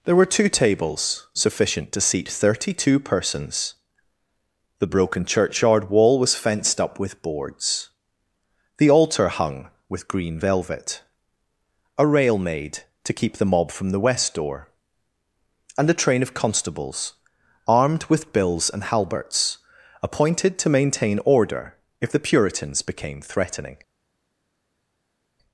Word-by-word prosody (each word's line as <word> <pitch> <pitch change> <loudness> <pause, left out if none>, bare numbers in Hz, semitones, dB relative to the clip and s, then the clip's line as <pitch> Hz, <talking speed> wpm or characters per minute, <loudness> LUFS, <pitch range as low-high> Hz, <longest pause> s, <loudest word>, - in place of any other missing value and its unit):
There 175 - +2
were 185 +1 +5
two 215 -2 +4
tables 85 - 0
sufficient - - 0
to - - -4
seat - - +2
thirty 110 - 0
two 140 -5 +2
persons. 70 - -3 1.0
The - - 0
broken 95 -1 0
churchyard 110 -2 +2
wall 110 +5 +6
was 125 0 +4
fenced 105 -2 0
up - - -4
with 100 0 -7
boards, 80 -3 -4 0.9
the 150 0 +6
altar 160 +1 +5
hung 65 -2 -5 0.2
with - - -9
green 85 -4 -5
velvet, 95 0 -3 1.0
a 140 - +4
rail 135 -7 +4
made 80 -6 -6 0.2
to - - -3
keep - - -4
the 100 -3 +1
mob 85 -5 +1
from 95 +5 -6
the 100 +1 -1
west 130 +2 +1
door, 75 - -7 1.1
and 140 +4 +2
a 170 - +3
train 130 0 +3
of 130 - -6
constables, 75 - -3 0.5
armed 135 +8 +3
with 155 0 0
bills 85 - +1
and 100 -1 -9
halberts, 105 -6 -1 0.4
appointed 170 +5 0
to - - +1
maintain 130 -7 +1
order - - +2 0.3
if - - -4
the - - -1
Puritans 70 -2 +1
became 70 -1 -10
threatening. - - -6
110 Hz, 130 wpm, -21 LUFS, 90-140 Hz, 1.1 s, wall